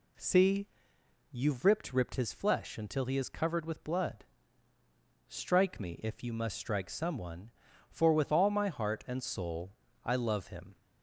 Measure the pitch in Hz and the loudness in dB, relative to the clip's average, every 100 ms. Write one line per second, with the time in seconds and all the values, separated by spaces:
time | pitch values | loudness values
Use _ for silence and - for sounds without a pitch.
0 | _ - - 185 190 196 202 _ _ _ | _ -12 2 4 4 2 -6 _ _ _
1 | _ _ _ 123 143 127 185 214 - 127 | _ _ _ 0 0 4 4 2 2 0
2 | 123 - 117 - 208 135 - - 107 135 | 0 0 -4 -2 0 0 -2 -8 -4 -2
3 | 127 135 127 - 170 165 160 160 - 175 | 0 -2 -2 -2 0 0 -4 -6 -4 -2
4 | 143 110 - _ _ _ _ _ _ _ | -2 -6 -20 _ _ _ _ _ _ _
5 | _ _ _ - - 180 190 - 87 85 | _ _ _ -14 2 4 4 0 -6 -4
6 | 110 - 120 113 113 - - 104 92 - | -6 -4 -6 -2 -4 -4 -2 -2 -2 -4
7 | 170 139 87 85 107 _ _ - _ - | -4 -4 -6 -8 -12 _ _ -20 _ 2
8 | 165 156 147 156 202 208 202 139 104 107 | 4 6 4 4 4 2 -2 0 -2 -2
9 | - 127 - - 87 82 92 - _ _ | -4 -6 -4 -4 -2 -4 -6 -14 _ _
10 | 120 127 117 104 - 85 101 - _ _ | -2 0 2 0 -2 -12 -12 -20 _ _